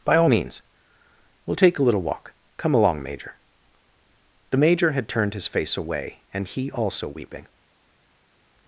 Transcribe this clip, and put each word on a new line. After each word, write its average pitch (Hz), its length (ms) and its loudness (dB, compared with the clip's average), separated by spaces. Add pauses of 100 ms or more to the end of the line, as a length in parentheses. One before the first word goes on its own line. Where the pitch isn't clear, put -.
"By 151 140 4
all 165 120 6
means. 87 360 0 (800)
We'll 165 120 -4
take 175 220 4
a 143 40 2
little 107 180 4
walk. 76 320 -6 (240)
Come 151 160 -2
along, 90 300 2
major." 67 320 -12 (1160)
The 135 60 2
major 165 360 4
had 131 160 -4
turned 104 260 0
his 101 120 -4
face 82 300 -2
away, 80 440 -6 (120)
and 98 140 -4
he 131 240 -6
also 101 380 -2
weeping. 71 400 -14 (1200)